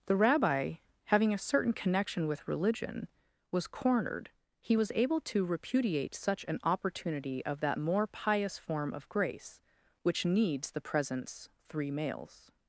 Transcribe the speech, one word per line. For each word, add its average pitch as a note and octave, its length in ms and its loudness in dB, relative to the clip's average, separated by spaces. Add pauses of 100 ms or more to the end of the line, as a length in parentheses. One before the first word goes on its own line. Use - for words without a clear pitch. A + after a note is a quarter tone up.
The G3 100 4
Rabbi, F#3 600 4 (300)
having G#3+ 280 4
a G3+ 40 0
certain - 360 2
connection F#3 540 0
with D3+ 200 -4
religion, E3+ 600 -2 (440)
was F3+ 160 0
cornered; - 640 0 (280)
he - 180 2
was A3 200 2
able C4+ 260 2
to G3 240 0
repudiate F3 680 0
such - 340 -4
an D#3+ 160 -2
opportunity D3+ 800 -2
of C#3+ 140 -4
that D3 180 0
more F3+ 300 0
pious G#3 500 -2
form D3 360 -4
of - 160 -12
grace - 520 -4 (400)
which - 240 0
needs F3 460 2
the D3 100 -6
presence - 680 -4 (140)
three C#3+ 280 -4
males. C#3 600 -6 (160)